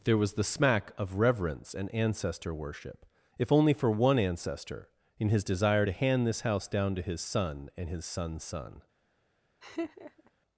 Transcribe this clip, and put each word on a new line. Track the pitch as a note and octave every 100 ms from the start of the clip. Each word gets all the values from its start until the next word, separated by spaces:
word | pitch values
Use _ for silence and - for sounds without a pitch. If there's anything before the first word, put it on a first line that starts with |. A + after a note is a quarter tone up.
There | - A2
was | G#2
the | -
smack | G2+ - C#3 A2 - -
of | F#2+
reverence | F#2+ A#2 A2+ E2+ C2 -
and | - G2
ancestor | A2+ A2+ G#2 F#2+ - F2
worship | D#2 D2 - - - - _ _ -
(if | B2
only | D3 D3+
for | C#3+ A#2+
one | G#2+ B2+ C3+
ancestor) | F#2 E2+ F#2 D2 - G#1+ - _ _ _
in | A2
his | A2
desire | G2 F#2 G#2 G#2
to | G#2
hand | F2 C3+ C3 A#2
this | G#2+
house | A#2+ G2+ -
down | G2+ G2 F#2
to |
his | F#2+ E2
son | - A2+ F2 C#2+ C#2 -
and | E2+
his | F2 -
son's | - E2+ D#2+
son. | - E2 A1 - _ _ _ _ _ _ _ _ - - E4 - - _ _ _ _